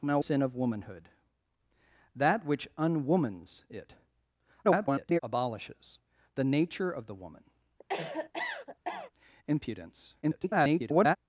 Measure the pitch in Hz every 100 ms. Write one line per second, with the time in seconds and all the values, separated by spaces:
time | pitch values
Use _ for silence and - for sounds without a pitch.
0 | 143 143 147 143 135 123 127 107 95 90
1 | 82 _ _ _ _ _ _ _ _ _
2 | _ 123 143 220 147 143 - - 160 160
3 | 135 180 127 92 82 - _ 104 - -
4 | _ _ _ _ _ _ 214 180 208 139
5 | - 170 117 123 123 107 - - - -
6 | _ _ _ - 135 143 170 - 185 147
7 | 110 98 90 80 _ _ _ _ - 392
8 | - 302 320 - 960 719 494 - 740 740
9 | 571 _ - _ - 151 - 101 85 -
10 | - _ 151 - 185 196 143 156 123 156
11 | 156 175